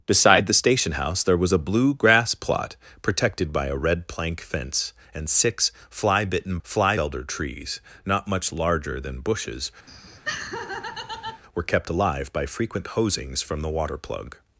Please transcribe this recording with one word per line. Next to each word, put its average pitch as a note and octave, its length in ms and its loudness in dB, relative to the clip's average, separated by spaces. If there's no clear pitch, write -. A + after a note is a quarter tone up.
Beside G2 400 8
the A2 60 2
station B2 400 4
house D2 300 -2
there F2+ 140 4
was F2+ 160 2
a F#2 40 2
blue A2 360 2
grass A2+ 420 4
plot, - 400 -4
protected - 520 -2
by C#2 140 0
a C#2 100 -2
red E2 300 0
plank E2 340 -6
fence, - 520 -4
and D2+ 160 -6
six - 420 2
fly G#2 360 2
bitten F#2+ 380 -4
fly G#2 360 2
elder C#2+ 260 -2
trees, C2 580 -8
not G2 220 -2
much F#2+ 240 -2
larger D#2+ 480 -2
than C2 200 -10
bushes, B1+ 500 -4
were E2+ 80 -2
kept - 260 -2
alive E2 440 -2
by D2 120 -4
frequent G2+ 420 -6
hosings D#2 560 -2
from D2+ 180 -6
the D#2 80 -4
water D#2 280 -4
plug. - 400 -12